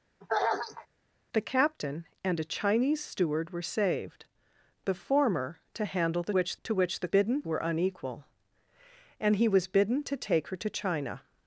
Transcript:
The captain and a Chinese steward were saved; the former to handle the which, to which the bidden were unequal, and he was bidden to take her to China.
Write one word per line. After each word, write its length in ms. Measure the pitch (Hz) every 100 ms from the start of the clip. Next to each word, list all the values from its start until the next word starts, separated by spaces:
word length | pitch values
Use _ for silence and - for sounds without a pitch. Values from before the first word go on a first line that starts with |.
| _ _ - 226 226 - - - - _ _ _ _
The 80 | 226
captain 640 | - 262 302 _ 139 147 - _
and 160 | 190 165
a 100 | -
Chinese 500 | - 202 226 262 302
steward 500 | - - 165 151 165
were 100 | 175
saved; 640 | 170 - 196 139 98 _ - _ _ _ _ _
the 100 | -
former 680 | 185 - 277 269 160 131 165 _
to 100 | -
handle 380 | 208 190 165 165
the 100 | 175
which, 280 | 190 175 -
to 100 | -
which 280 | 190 180 -
the 60 | 170
bidden 340 | 196 202 277
were 140 | 170 160
unequal, 680 | 165 160 185 185 135 123 - _ _ _ _ _ - - - _
and 160 | 214 196
he 100 | 226
was 220 | 190 -
bidden 340 | 196 202 262
to 140 | 285 277
take 320 | - 165 -
her 80 | 180
to 120 | 214
China. 520 | - 196 160 135 107 _ _